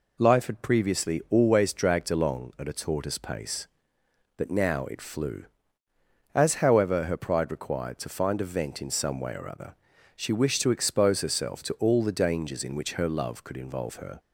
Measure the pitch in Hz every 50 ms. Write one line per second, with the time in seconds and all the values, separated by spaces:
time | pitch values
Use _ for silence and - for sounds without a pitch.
0 | _ _ _ _ 117 117 123 127 - - 107 - - - 123 117 101 98 95 -
1 | - 82 82 80 - _ 107 117 120 113 110 104 104 92 - - - 92 87 85
2 | - - 85 82 80 76 67 62 64 60 - - 69 73 73 - - - 78 73
3 | 69 73 - - - - 65 53 55 - - - - _ _ _ _ _ _ _
4 | _ _ _ _ _ _ _ - 82 - 87 101 98 90 78 69 65 - - -
5 | - - - 76 76 67 53 50 - _ _ _ _ _ _ _ _ _ _ _
6 | _ _ _ _ _ _ _ 135 147 160 - - 160 135 120 107 98 90 90 87
7 | 80 82 87 - - - 90 82 82 - 78 - - - 76 65 62 62 62 -
8 | - - - - 92 95 101 101 98 90 87 90 78 71 65 - - 67 - -
9 | - 73 67 65 64 62 52 50 50 50 50 50 - - - _ _ _ _ _
10 | _ _ _ - - - 110 107 135 139 - - - 131 117 - - - - 107
11 | 101 98 98 - - 78 - - 71 58 50 - - - - _ 110 110 120 120
12 | 110 107 95 - 95 85 85 82 80 69 67 64 62 64 69 73 73 - - -
13 | 87 82 80 78 65 60 58 - _ - - 65 64 65 65 64 60 57 - -
14 | - 50 50 - _ _